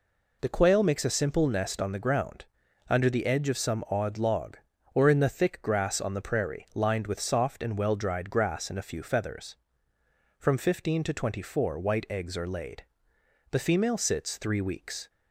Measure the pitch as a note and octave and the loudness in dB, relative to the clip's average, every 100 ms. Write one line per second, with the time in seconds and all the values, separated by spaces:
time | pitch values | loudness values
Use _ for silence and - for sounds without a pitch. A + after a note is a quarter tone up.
0 | _ _ _ _ - - F3 G3+ G3 C#3+ | _ _ _ _ -6 4 6 6 4 2
1 | B2+ - D3 E3 D3+ G2+ F#2+ - G2 G2 | 0 0 0 2 2 2 -2 -2 -4 -2
2 | B2 B2+ F2+ - - _ _ _ - B2+ | 0 0 -2 -10 -20 _ _ _ 0 2
3 | B2+ B2 - C3+ C#3 B2+ - A2+ - G2+ | 4 2 0 0 0 -2 -2 -2 -2 -2
4 | G#2 G#2+ A2+ G2+ A1+ - _ _ _ C3+ | -2 0 0 0 -4 -16 _ _ _ 4
5 | C#3+ C#3+ C#3+ - F3+ - - G#2 G2 - | 6 6 4 2 0 0 -2 0 0 -2
6 | G2 G2 - A#2 F2+ - - - G#2+ A2 | -4 -4 -2 -2 -2 -6 -10 -2 0 0
7 | G#2 G2 - B2 B2+ - A#2 G2+ G#2 G#2 | -2 -6 0 0 0 -2 -4 0 0 0
8 | G#2 F2+ F2+ A#2 G#2 D#2 - G2 - E2 | 0 -2 0 0 0 -2 -6 -8 -6 -10
9 | - A#2+ D#2+ - - - _ _ _ _ | -2 -2 -2 -12 -16 -20 _ _ _ _
10 | _ _ _ _ - C3+ - F3 - D#3+ | _ _ _ _ 0 2 0 0 -2 -2
11 | D#3+ D3 A#2 G2+ - D#3 G#2 D2+ F#2+ A2 | -2 -2 -4 -4 -4 -2 -2 0 0 0
12 | - G2+ F2 F2+ F2 F#2 C2+ - - _ | -2 -6 -4 -6 -4 -6 -8 -12 -20 _
13 | _ _ _ _ _ C3+ - E3+ A#3 A3+ | _ _ _ _ _ -2 0 2 2 0
14 | - E2 - - G#2+ G#2 F#2+ - - - | -2 -2 -4 -6 -2 0 -2 -6 -10 -12
15 | - _ _ | -12 _ _